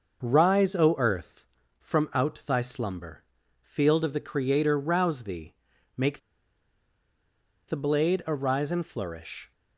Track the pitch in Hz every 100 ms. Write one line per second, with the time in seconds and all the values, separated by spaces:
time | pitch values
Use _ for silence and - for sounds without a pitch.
0 | _ _ 120 139 180 196 196 175 160 165
1 | 120 92 - - _ _ _ _ _ 156
2 | 151 139 143 - - 127 123 - 110 92
3 | 85 80 _ _ _ _ _ - 147 160
4 | 156 143 - 147 131 139 151 147 143 175
5 | 180 135 104 87 78 _ _ _ _ -
6 | 139 143 _ _ _ _ _ _ _ _
7 | _ _ _ _ _ _ _ 151 143 147
8 | 165 190 185 147 135 135 147 175 165 -
9 | 92 82 - - - _ _